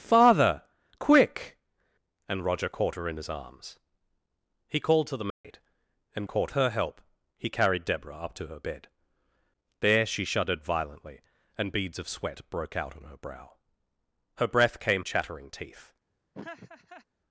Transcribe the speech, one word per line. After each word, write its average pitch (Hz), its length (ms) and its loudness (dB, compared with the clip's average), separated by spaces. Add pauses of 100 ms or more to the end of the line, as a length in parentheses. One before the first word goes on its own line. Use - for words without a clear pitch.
"Father! 202 600 6 (340)
Quick!" - 640 4 (680)
And 95 160 -2
Roger 90 240 0
caught 92 280 -2
her 85 120 -6
in 80 100 -4
his 78 120 -8
arms. 65 480 -12 (880)
He 151 120 -4
called 156 280 2
to 135 100 -6
the 110 60 -6
maid, - 360 -10 (560)
and 104 120 -6
caught 98 300 -2
her 135 160 2
help 104 320 -4 (380)
he 131 100 -6
carried 92 380 0
Deborah 78 320 -4
up 82 160 -10
to 82 140 -10
her 76 120 -14
bed. 76 280 -10 (920)
There 110 240 4
she 101 220 -4
shuddered 87 360 -2
violently 78 600 -4 (340)
and 101 160 -4
beads 95 260 -4
of 87 120 -10
sweat - 400 -8
broke 82 260 -6
out 71 200 -4
on 71 80 -20
her 71 120 -18
brow. 65 400 -14 (800)
Her 120 100 2
breath 120 340 2
came 95 240 0
chattering 80 500 -6
teeth. - 440 -16 (1400)